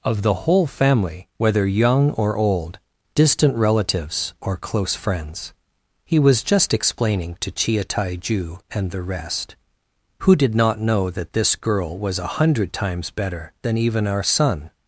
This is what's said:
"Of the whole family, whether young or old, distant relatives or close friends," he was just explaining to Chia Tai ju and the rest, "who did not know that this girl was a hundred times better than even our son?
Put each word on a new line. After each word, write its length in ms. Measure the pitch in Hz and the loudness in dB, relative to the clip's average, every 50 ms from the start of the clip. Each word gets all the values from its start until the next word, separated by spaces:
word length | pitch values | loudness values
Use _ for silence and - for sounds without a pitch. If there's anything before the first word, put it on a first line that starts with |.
| _ | _
"Of 200 | - 113 104 98 | -2 -2 0 2
the 260 | 107 95 - - 160 | 0 0 0 0 2
whole 160 | 180 196 175 | 2 2 2
family, 600 | 139 - - 139 139 135 117 95 85 80 85 - _ _ | 0 0 0 2 4 4 2 2 -2 -6 -12 -16 _ _
whether 300 | _ 117 110 104 107 98 | _ 0 2 2 2 0
young 420 | 98 98 107 117 120 127 139 143 147 | 2 2 2 4 4 4 4 2 2
or 240 | - - 104 104 107 | 2 0 -2 -2 0
old, 440 | 107 107 104 98 87 82 82 - - _ _ _ _ _ _ _ | 0 0 2 0 0 -2 -6 -12 -16 _ _ _ _ _ _ _
distant 420 | - 156 151 - - 156 143 131 | 4 4 4 4 4 2 2 4
relatives 760 | 117 110 107 110 110 98 - - 90 78 76 - - - - - _ | 2 2 4 4 2 0 0 -2 -4 -4 -4 -8 -8 -8 -8 -12 _
or 160 | - 98 92 | -6 -6 -6
close 400 | - - - - 107 95 - - | -6 -6 -4 -2 -2 -2 -2 -4
friends," 560 | - - 104 95 85 78 78 78 - - - _ _ _ _ _ _ _ _ _ _ _ | -4 -2 -2 -2 -2 -4 -8 -10 -12 -14 -14 _ _ _ _ _ _ _ _ _ _ _
he 120 | _ 160 | _ 2
was 240 | 156 139 139 131 - | 4 6 6 4 4
just 320 | - - 202 190 - - 113 | 2 0 2 2 2 0 0
explaining 600 | 107 - - - - 120 110 104 95 85 87 85 - | 0 0 -4 -2 0 0 0 0 0 -4 -6 -8 -8
to 100 | - - | -8 -8
Chia 320 | - - - - 113 104 95 | -6 -4 -2 0 0 -2 -2
Tai 320 | - - - 98 92 90 | -2 -4 -4 -2 -4 -6
ju 460 | 87 - - 113 98 87 82 82 - _ _ | -6 -4 -2 -2 -2 -2 -6 -10 -14 _ _
and 200 | - 107 95 90 | -4 -4 -4 -2
the 100 | 95 92 | -4 -6
rest, 560 | 87 92 92 85 78 80 - - - - - _ _ _ _ _ _ _ _ _ _ _ _ _ | -6 -6 -6 -8 -6 -8 -8 -8 -8 -12 -18 _ _ _ _ _ _ _ _ _ _ _ _ _
"who 180 | - 190 190 | 4 4 6
did 180 | 147 143 120 110 | 6 4 2 2
not 240 | 113 113 113 107 107 | 2 2 2 2 0
know 300 | 110 113 113 104 92 92 | 0 0 2 2 0 -2
that 240 | 87 - 85 - - | -4 -6 -8 -4 -2
this 240 | 117 107 - - | -2 0 0 -2
girl 420 | - - 117 107 98 87 80 85 95 | -2 -2 -2 0 0 -2 -4 -6 -4
was 180 | 104 98 92 | -4 -4 -4
a 200 | 95 87 - - | -4 -6 -6 -2
hundred 340 | - 156 160 151 117 101 90 | 2 2 2 2 2 -2 -4
times 400 | - - 104 95 87 87 87 - | -4 -4 -4 -4 -4 -4 -8 -8
better 400 | _ - 101 95 87 82 80 - _ _ | _ -6 -4 -4 -6 -8 -12 -16 _ _
than 160 | - 117 113 | -4 -2 0
even 300 | 113 117 117 110 110 104 | 0 0 0 0 0 0
our 160 | 101 98 101 98 | 0 -2 -2 -2
son? 480 | - - - 151 135 95 76 76 - _ _ _ | -2 0 2 2 0 0 -4 -8 -14 _ _ _